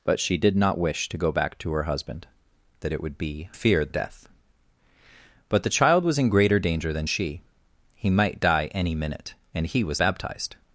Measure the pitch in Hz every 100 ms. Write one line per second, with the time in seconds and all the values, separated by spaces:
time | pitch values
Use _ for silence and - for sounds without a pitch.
0 | - 82 - 87 104 98 98 87 85 -
1 | - 85 82 78 73 - 85 78 76 71
2 | - 82 - _ _ _ _ _ 78 76
3 | 78 71 78 76 80 - 113 85 73 -
4 | 50 - - _ _ _ _ _ _ _
5 | - - - _ _ 104 107 - 143 170
6 | 170 143 123 101 101 101 90 82 80 78
7 | 78 - 85 76 _ _ _ _ _ _
8 | 104 95 104 - 90 78 76 - 87 80
9 | 76 71 - - _ 82 80 127 87 73
10 | 90 92 - - - - _